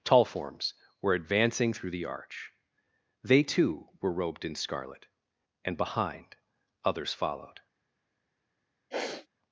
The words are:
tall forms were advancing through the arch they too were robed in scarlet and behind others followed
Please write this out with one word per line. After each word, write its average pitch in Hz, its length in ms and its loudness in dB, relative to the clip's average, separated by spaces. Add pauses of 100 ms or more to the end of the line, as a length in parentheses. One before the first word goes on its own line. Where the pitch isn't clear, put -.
tall 123 220 8
forms - 480 -8 (260)
were 98 140 4
advancing 107 600 2
through 95 200 -6
the 85 140 -4
arch - 480 -10 (720)
they 131 200 6
too 113 460 0 (120)
were 92 120 0
robed 85 320 -4
in 78 100 -6
scarlet 67 520 -8 (580)
and 92 120 -2
behind 87 600 -4 (480)
others 85 280 -2
followed - 480 -6 (1900)